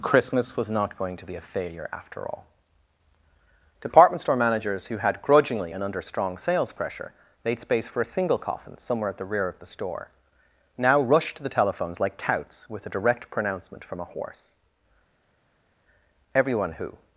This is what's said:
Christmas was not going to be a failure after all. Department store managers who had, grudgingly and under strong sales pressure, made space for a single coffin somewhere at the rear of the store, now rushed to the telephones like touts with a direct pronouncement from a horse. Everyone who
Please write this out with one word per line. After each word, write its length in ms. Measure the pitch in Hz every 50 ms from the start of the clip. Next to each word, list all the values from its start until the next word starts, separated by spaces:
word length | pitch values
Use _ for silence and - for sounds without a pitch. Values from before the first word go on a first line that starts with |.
Christmas 560 | - - - 127 120 - - 127 117 - -
was 120 | - 110 101
not 280 | 110 107 104 98 -
going 180 | - 95 92 92
to 80 | 85 92
be 100 | 90 90
a 60 | 87
failure 460 | - - - 98 90 87 82 82 76 - -
after 340 | - - - - - -
all. 200 | - - - - _ _ _ _ _ _ _ _ _ _ _ _ _ _ _ _ _ _ _ _ _ _ _ _ _ _ _
Department 400 | - 120 - 160 175 - 180 165
store 140 | - - 139
managers 520 | 123 120 117 113 110 104 104 98 92 -
who 100 | - 117
had, 240 | 107 - 104 101 -
grudgingly 520 | - - 143 151 143 - 131 107 90 82
and 120 | 85 95 98
under 180 | 101 95 92
strong 360 | - - - - 98 95 90
sales 360 | 90 - 175 180 175 139 - -
pressure, 400 | - 85 73 - - - - _ _ _ _ _ _ _
made 140 | 113 120 -
space 280 | - - 123 113 107
for 140 | - - 123
a 60 | 113
single 320 | - - 190 185 165 131
coffin 380 | - - - 69 - - - - -
somewhere 300 | - - 123 113 107 101
at 80 | 98
the 80 | - 95
rear 220 | 95 107 104 95 90
of 100 | 85 _
the 80 | 85
store, 420 | 85 - - 107 90 85 - - - _ _ _ _ _ _ _ _ _ _ _ _ _
now 220 | - 123 127 135 147
rushed 380 | 135 120 143 160 - - -
to 60 | - 147
the 60 | 131
telephones 500 | - 123 104 101 92 - 90 85 87 -
like 140 | 101 98 -
touts 520 | - - - 123 85 73 _ - - - -
with 180 | 107 101 -
a 20 | 101
direct 400 | - 101 98 117 123 - - _
pronouncement 540 | - 117 107 101 98 90 - - - - -
from 180 | - 90 87
a 40 | 87
horse. 520 | - - - - - - - - - - _ _ _ _ _ _ _ _ _ _ _ _ _ _ _ _ _ _ _ _ _ _ _ _ _ _ _ _ _ _ _ _ _ _ _ _
Everyone 400 | 135 127 135 123 107 95 85 80
who 240 | - 95 - - - _ _ _